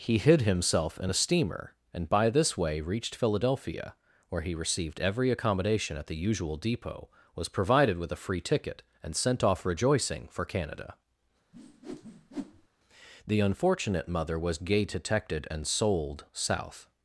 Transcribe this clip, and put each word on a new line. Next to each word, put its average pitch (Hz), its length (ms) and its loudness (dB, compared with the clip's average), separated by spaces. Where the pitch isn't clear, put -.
He 113 140 4
hid 147 240 6
himself 90 580 2
in 92 120 -2
a 92 40 -2
steamer, - 640 0
and 85 160 -6
by 107 200 4
this 147 280 2
way 78 220 0
reached 90 380 -4
Philadelphia, 110 760 -2
where 85 140 -4
he 85 120 -4
received 80 460 -4
every 107 280 2
accommodation 104 680 0
at 76 100 -8
the 82 80 -6
usual 82 400 0
depot, 110 540 -6
was 85 140 -6
provided 110 480 4
with 85 160 -4
a - 20 -4
free 90 260 -4
ticket, - 400 -2
and 80 140 -6
sent - 260 0
off 98 220 2
rejoicing 90 640 0
for - 160 -6
Canada. - 500 -6
The 104 140 4
unfortunate 101 680 2
mother 82 320 -2
was 82 200 0
gay 101 260 2
"detected 92 680 -4
and 78 160 -6
sold 80 640 0
South." - 600 -6